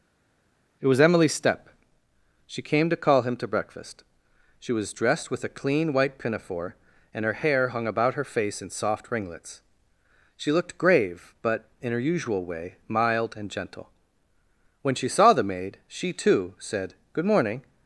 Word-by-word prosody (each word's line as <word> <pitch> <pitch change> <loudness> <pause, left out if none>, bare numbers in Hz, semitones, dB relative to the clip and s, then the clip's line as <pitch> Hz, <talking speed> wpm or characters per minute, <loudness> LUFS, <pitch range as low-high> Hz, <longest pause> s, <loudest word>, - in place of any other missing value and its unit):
It 135 - +1
was 130 +1 +5
Emily's 160 -2 +7
step; - - 0 0.8
she - - -9
came 155 +2 +2
to 170 - +1
call 140 -6 +4
him 125 -1 -2
to - - -8
breakfast; - - -6 0.6
she - - -6
was 105 -4 -3
dressed - - 0
with - - -6
a - - -6
clean 150 +3 0
white 135 0 +1
pinafore, 95 -6 -6 0.4
and 110 0 -4
her 110 - +1
hair 130 +1 +2
hung 115 -2 -5
about 115 +4 +1
her 145 - -3
face 105 -6 -3
in 95 - -11
soft 105 +1 -4
ringlets; 100 -8 -7 0.8
she 150 - -1
looked 175 +1 -1
grave, 95 - +3
but, 115 -1 -2
in 120 -2 -4
her 120 - -1
usual 130 - -2
way, 90 0 -9
mild 115 0 +1
and 105 -2 -10
gentle. - - -10 0.9
When 135 -1 +1
she 125 0 -3
saw 235 - +8
the - - +1
maid, 95 -1 -7
she, 180 0 -5
too, 100 - +2
said, 95 -2 -6 0.2
"Good 155 - -1
morning." 145 - +2
120 Hz, 170 wpm, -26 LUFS, 105-150 Hz, 0.9 s, saw